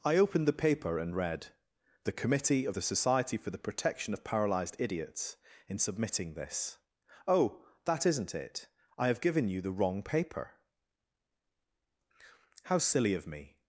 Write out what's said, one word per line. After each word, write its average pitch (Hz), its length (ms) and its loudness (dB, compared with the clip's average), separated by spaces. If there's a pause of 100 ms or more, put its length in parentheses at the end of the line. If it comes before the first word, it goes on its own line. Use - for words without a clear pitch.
I 156 140 4
opened 180 300 4
the 147 60 4
paper 143 440 0
and 85 180 -4
read: 87 360 -2 (560)
"The 104 80 0
Committee 135 520 2
of 104 120 -4
the 90 80 -4
Society 127 560 0
for - 100 -8
the 92 80 -8
Protection - 560 -4
of 98 140 -6
Paralysed 101 520 0
Idiots, 90 600 -6 (320)
in 98 100 -6
submitting 98 540 -4
this" - 460 -8 (500)
"Oh! 175 360 2 (200)
that 165 200 0
isn't 139 300 2
it; - 320 -10 (300)
I 127 100 2
have 123 140 2
given 160 260 2
you 95 140 0
the 95 100 -2
wrong 95 320 2
paper. - 560 -4 (2000)
How 185 140 2
silly 120 360 4
of 85 120 -2
me! 73 340 -12 (100)